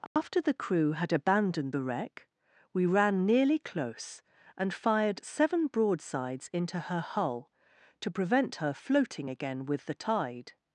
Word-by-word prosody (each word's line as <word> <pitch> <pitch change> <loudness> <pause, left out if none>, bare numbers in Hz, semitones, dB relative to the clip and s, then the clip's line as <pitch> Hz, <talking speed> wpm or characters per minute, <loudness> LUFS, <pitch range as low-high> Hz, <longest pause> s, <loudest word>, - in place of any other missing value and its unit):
After 315 +4 0
the 305 -3 +2
crew 160 -8 +1
had 170 +2 -2
abandoned 170 -4 +2
the 140 0 -1
wreck, 125 -2 -6 0.4
we 185 -1 +2
ran 195 +1 +4
nearly 270 +8 +5
close, 145 - -7 0.4
and 190 0 -1
fired 215 -2 +1
seven 315 +1 +2
broadsides 150 - -1
into 175 0 -2
her 175 +1 -3
hull, 160 - -3 0.5
to - - -4
prevent 200 +8 +1
her 150 -3 -2
floating 240 - 0
again 130 0 -6
with 145 +1 -3
the 155 - -4
tide. 125 - -3
180 Hz, 145 wpm, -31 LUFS, 145-220 Hz, 0.5 s, nearly